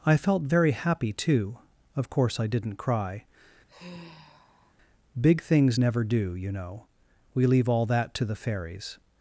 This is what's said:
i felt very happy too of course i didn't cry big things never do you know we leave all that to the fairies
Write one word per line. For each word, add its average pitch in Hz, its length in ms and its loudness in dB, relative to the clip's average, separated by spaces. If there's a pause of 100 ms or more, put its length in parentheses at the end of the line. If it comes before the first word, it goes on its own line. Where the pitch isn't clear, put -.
i 156 140 4
felt 196 260 0
very 160 280 4
happy 120 420 -2
too 120 460 -2 (360)
of 135 140 -4
course 127 300 0
i 110 80 -2
didn't 107 300 -4
cry 104 480 -4 (1900)
big 156 240 4
things 131 380 4
never 120 260 2
do 104 300 0
you 92 180 -6
know 95 360 -10 (480)
we 127 100 2
leave 127 240 4
all 117 160 2
that 117 300 -2
to 120 100 -2
the 104 100 -4
fairies 95 640 -8 (240)